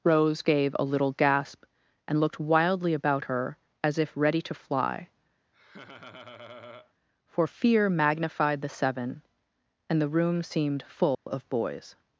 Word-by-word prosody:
Rose 155 -1 +4
gave 140 -3 +2
a - - +2
little 140 0 +1
gasp 140 0 +1 0.4
and 150 - +1
looked 155 +1 0
wildly 165 +2 +3
about 145 -1 0
her 130 +3 -4 0.3
as 155 0 0
if 155 -2 0
ready 150 +3 +2
to - - -8
fly, - - -3 2.2
for 170 -2 0
fear 225 - +3
magnified 150 -3 +1
the 145 - -5
seven 130 0 -4 0.7
and 160 -1 +2
the 145 - -1
room 170 +2 +1
seemed 145 -4 -2
full 130 -2 -2
of 135 -1 -7
boys. 120 -3 -5
150 Hz, 135 wpm, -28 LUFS, 140-165 Hz, 2.2 s, Rose